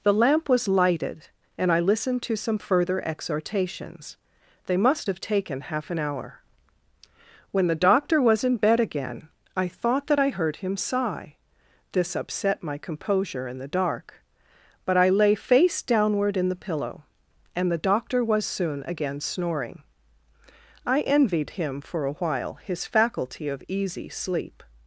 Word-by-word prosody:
The 205 - +5
lamp 275 +9 +4
was 250 -3 +4
lighted, 180 -5 +1 0.3
and 180 -1 +3
I 165 - +4
listened 220 +7 +1
to 230 - -1
some 215 +1 -1
further 185 -2 0
exhortations. 170 +4 -4 0.5
They 180 - +1
must 250 +3 +3
have 190 -2 -2
taken 195 -11 -2
half 155 +3 -6
an 170 - -2
hour. 145 -3 -5 1.1
When 190 -2 +2
the 165 - +2
Doctor 270 - +5
was 225 -1 +4
in 255 -1 +3
bed 225 +2 +4
again, 145 - -3 0.3
I 185 0 +1
thought 240 +10 -1
that 295 -2 +4
I 275 0 +4
heard 160 - -2
him 195 0 -4
sigh. 255 +7 -2 0.6
This 180 -1 0
upset 195 0 -1
my 145 -4 -5
composure 165 - -3
in 125 +1 -8
the 135 +1 -8
dark; 180 +3 -3 0.6
but 185 -1 +2
I 180 +1 +6
lay 205 +2 +5
face 260 - +4
downward 210 -3 +2
in 185 0 +2
the 185 - -1
pillow, 155 -5 -6 0.5
and 180 0 +1
the 165 -2 -2
Doctor 235 +5 +2
was 215 -2 +1
soon 150 -7 -3
again 145 -5 -4
snoring. 155 -5 -3 1.0
I 265 +4 +3
envied 210 - +2
him 140 -5 -3
for 155 -1 -4
a 140 - -2
while 155 -7 -3
his 180 -4 -4
faculty 220 - 0
of 140 -2 -5
easy 195 -1 -4
sleep. 180 -3 -4
185 Hz, 155 wpm, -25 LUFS, 160-220 Hz, 1.1 s, I